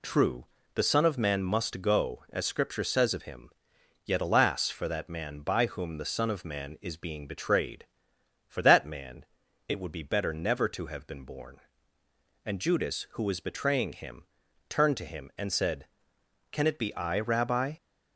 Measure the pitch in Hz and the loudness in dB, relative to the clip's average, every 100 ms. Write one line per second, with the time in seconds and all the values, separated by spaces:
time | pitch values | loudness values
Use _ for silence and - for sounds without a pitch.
0 | - 151 101 62 - _ _ - - 147 | 2 4 4 2 -12 _ _ -2 4 4
1 | 165 135 104 98 92 107 - 95 98 104 | 4 4 2 2 2 0 0 -2 2 4
2 | 67 62 - - - - 139 - 92 127 | 2 -4 -6 -4 -2 -2 -2 -2 -2 2
3 | 120 95 - 64 60 _ _ _ _ _ | 2 0 -6 -14 -16 _ _ _ _ _
4 | - 92 87 113 113 - - - 85 80 | -2 0 4 6 6 2 -6 -4 -4 -4
5 | - 82 76 73 73 104 120 - 87 78 | -4 -6 -6 -4 0 0 0 -2 -6 -4
6 | 73 - 113 101 87 71 71 78 95 82 | -6 -2 -2 -2 -6 -8 -8 -8 -8 -8
7 | 82 76 73 80 - 101 69 57 - _ | -8 -8 -8 -10 2 2 2 -8 -20 _
8 | _ _ _ _ _ - 92 170 76 73 | _ _ _ _ _ 4 8 8 6 -10
9 | 65 62 - _ _ _ - 101 92 82 | -10 -14 -18 _ _ _ -6 -4 -2 -6
10 | 73 107 87 78 90 127 113 - 78 73 | 0 0 0 -2 0 0 0 -2 -6 -8
11 | - 71 67 67 62 67 _ _ _ _ | -8 -12 -10 -12 -12 -18 _ _ _ _
12 | _ _ _ _ 110 98 160 165 78 - | _ _ _ _ -6 -2 0 2 0 -4
13 | - - 104 92 92 - 135 139 95 78 | -8 -2 0 0 -4 -2 0 0 -2 -6
14 | 67 60 - _ _ _ _ - 151 143 | -12 -12 -20 _ _ _ _ 2 4 2
15 | 78 80 67 - 101 - 92 73 - _ | -4 -10 -10 -6 -4 0 0 -2 -8 _
16 | _ _ _ _ _ - 151 151 107 - | _ _ _ _ _ 0 0 0 -4 -2
17 | 87 92 110 117 120 123 135 160 _ _ | 0 0 2 0 2 0 -2 -6 _ _
18 | _ | _